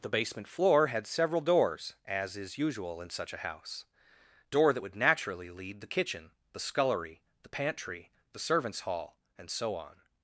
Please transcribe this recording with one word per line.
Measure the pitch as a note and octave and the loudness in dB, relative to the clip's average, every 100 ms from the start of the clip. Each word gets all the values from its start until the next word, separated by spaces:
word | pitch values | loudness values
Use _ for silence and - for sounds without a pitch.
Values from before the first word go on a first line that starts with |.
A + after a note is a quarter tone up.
The | G#2+ | 0
basement | A2 A2+ A2+ G2+ | 0 0 -6 -10
floor | - F#3+ D3+ D3+ | 2 6 8 6
had | A#2 | 0
several | G#2+ - E3 E3 | -2 0 2 2
doors, | D3+ F3 G#2 D#2+ - - | 6 6 6 2 -12 -14
as | - G2 G2 | -6 -4 -4
is | G2+ F#2+ - | -6 -10 -2
usual | D3+ A2+ F2+ E2+ | -2 -2 -6 -8
in | F2 | -8
such | - F2 | -8 -8
a | - | -6
house; | F2 D#2 - - - _ _ _ _ _ _ | -8 -8 -12 -14 -16 _ _ _ _ _ _
door | C#3 D#3 | 4 6
that | B2 | 4
would | G2 F#2+ | -4 2
naturally | C3+ D#3+ - F2+ F2+ | 2 2 -2 -8 -10
lead | F2+ F#2+ G2+ | -10 -12 -12
the | G#2 | -4
kitchen, | - F3 F2 D#2+ _ _ | -2 -2 -6 -12 _ _
the | - | -10
scullery, | - - C3+ G2+ E2 D#2+ _ _ | -4 0 2 0 -4 -12 _ _
the | - | -12
pantry, | - C#3 D#3 - F2 - _ _ | -4 -4 -4 -10 -10 -14 _ _
the | - | -10
servants' | - D#3+ A#2+ - | 0 2 2 -4
hall, | - F2 D2+ _ _ - | -4 -4 -6 _ _ -18
and | F2 | -10
so | - A2+ | -4 -2
on. | F2+ D2 - _ _ | -4 -8 -18 _ _